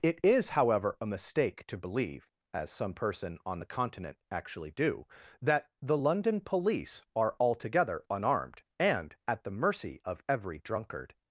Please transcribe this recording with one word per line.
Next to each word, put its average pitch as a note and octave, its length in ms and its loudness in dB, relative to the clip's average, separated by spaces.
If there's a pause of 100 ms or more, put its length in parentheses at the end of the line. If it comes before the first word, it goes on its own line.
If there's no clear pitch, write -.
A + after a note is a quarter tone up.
It E3 200 2
is, A3 260 6
however, G#2+ 500 4
a A#2+ 60 -4
mistake G#2 600 -2
to G#2+ 100 -6
believe, F2+ 540 -4 (220)
as D#2 180 -4
some F#2+ 240 -4
person F#2 500 -4
on F2+ 160 -6
the F2 80 -10
continent A2 500 -6 (140)
actually E2 400 -6
do, - 360 -2 (360)
that D3 260 2 (140)
the C#3+ 140 2
London F#3+ 440 2
police F3+ 640 -2 (120)
are A2 260 2
altogether A#2+ 680 2
unarmed G2+ 500 0 (180)
and C3+ 360 0 (120)
at A#2 160 -2
the - 60 -8
mercy G#2 560 -2
of F2+ 240 -6
every G2 300 -2
drunkard. G#2+ 560 -6 (160)